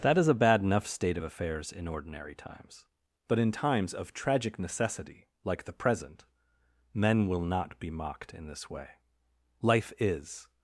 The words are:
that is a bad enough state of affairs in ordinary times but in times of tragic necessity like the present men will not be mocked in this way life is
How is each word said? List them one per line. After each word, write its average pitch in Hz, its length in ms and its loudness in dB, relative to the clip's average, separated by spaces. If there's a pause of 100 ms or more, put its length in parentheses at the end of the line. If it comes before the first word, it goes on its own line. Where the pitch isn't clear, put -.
that 147 160 4
is 175 100 6
a 151 60 6
bad 113 280 6
enough 98 260 2
state 87 320 -2
of 82 40 -4
affairs 80 520 -6
in 87 120 -10
ordinary 76 480 -8
times - 520 -18 (420)
but 113 100 2
in 113 140 4
times 110 420 0
of - 200 -10
tragic 120 440 -2
necessity 87 680 -4 (160)
like 92 220 -4
the 87 80 -12
present 85 500 -2 (720)
men 107 340 4
will 90 160 0
not 90 360 -2
be 82 100 -8
mocked 78 440 -8
in 80 140 -14
this - 220 -14
way 69 180 -10 (760)
life 113 380 2
is 82 500 -4 (140)